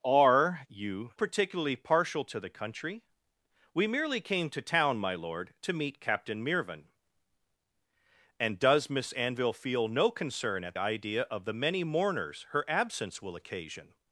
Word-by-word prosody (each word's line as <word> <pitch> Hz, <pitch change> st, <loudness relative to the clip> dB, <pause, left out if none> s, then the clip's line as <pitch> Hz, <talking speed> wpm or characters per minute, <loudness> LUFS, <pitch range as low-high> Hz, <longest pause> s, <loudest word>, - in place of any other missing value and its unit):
"Are 140 Hz, +5 st, +7 dB
you, 105 Hz, +1 st, -8 dB
particularly 190 Hz, -, 0 dB
partial 160 Hz, +5 st, +2 dB
to -, -, -7 dB
the -, -, -9 dB
country?" 155 Hz, -, -8 dB, 0.7 s
"We 185 Hz, +5 st, +3 dB
merely 270 Hz, +1 st, 0 dB
came 180 Hz, -7 st, -1 dB
to -, -, -6 dB
town, 145 Hz, -7 st, +4 dB
my 95 Hz, -3 st, -1 dB
Lord, 85 Hz, +1 st, -7 dB
to -, -, -1 dB
meet 145 Hz, -5 st, -4 dB
Captain 110 Hz, 0 st, -2 dB
Mirvan." 140 Hz, -, -2 dB, 1.5 s
"And 110 Hz, -5 st, 0 dB
does 145 Hz, +5 st, +6 dB
Miss 135 Hz, -2 st, -2 dB
Anville 125 Hz, -1 st, 0 dB
feel 125 Hz, -4 st, -1 dB
no 115 Hz, -, +4 dB
concern 125 Hz, -, -3 dB
at 90 Hz, -, -10 dB
idea 110 Hz, 0 st, -1 dB
of 105 Hz, -4 st, -6 dB
the 110 Hz, -, -4 dB
many 155 Hz, +10 st, +1 dB
mourners 175 Hz, +5 st, -1 dB
her 145 Hz, 0 st, +1 dB
absence 230 Hz, +8 st, -1 dB
will -, -, -10 dB
occasion?" -, -, -10 dB
140 Hz, 150 wpm, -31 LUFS, 110-175 Hz, 1.5 s, Are